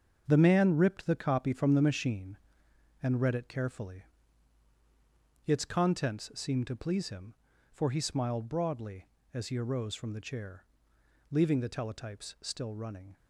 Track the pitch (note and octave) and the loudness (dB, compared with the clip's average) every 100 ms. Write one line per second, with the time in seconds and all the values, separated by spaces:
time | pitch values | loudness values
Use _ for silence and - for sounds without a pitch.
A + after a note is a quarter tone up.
0 | _ _ - D3 E3+ F#3+ F#3+ D3+ F#3+ - | _ _ 4 8 8 8 6 6 4 2
1 | - D#3+ - C3 C3+ B2 C#3+ C#3+ D3 C3+ | -4 -2 0 0 0 0 4 6 4 2
2 | B2+ G#2 F#2+ G#2 _ _ _ _ _ _ | -4 -4 -8 -16 _ _ _ _ _ _
3 | C3 B2+ B2+ A#2+ A#2+ C3 B2+ - G2 F#2 | -2 2 0 0 -6 -4 -4 -6 -12 -12
4 | - _ _ _ _ _ _ _ _ _ | -20 _ _ _ _ _ _ _ _ _
5 | _ _ _ _ - D3 - F3 F3+ F3 | _ _ _ _ -2 0 0 2 2 2
6 | C3 G#2+ - - - C3+ B2 A#2+ D#3 F#3+ | -2 -4 -12 -10 -2 -2 -2 -6 -4 -4
7 | F3 F#2+ G2 - _ _ _ - D3 D3 | -4 -10 -14 -20 _ _ _ -4 -2 -2
8 | - C#3 A#2+ A#2 A2+ D#3 E3+ C3 G#2+ F#2+ | -2 -2 -2 -2 -4 -4 -4 -4 -10 -12
9 | - _ _ B2+ - B2 A#2 C3 A2 - | -18 _ _ -10 -4 -4 -2 -2 -4 -6
10 | A#2 G#2+ - B2 G2+ F#2 _ _ _ _ | -8 -8 -8 -8 -10 -14 _ _ _ _
11 | _ _ _ C#3+ E3 C#3 A#2+ - A2+ G#2+ | _ _ _ 0 2 2 0 -6 -8 -8
12 | A2+ G2+ - - - - A#2 G#2+ A2+ G2 | -12 -12 -16 -12 -12 -8 -8 -8 -10 -10
13 | F#2+ F#2+ | -16 -20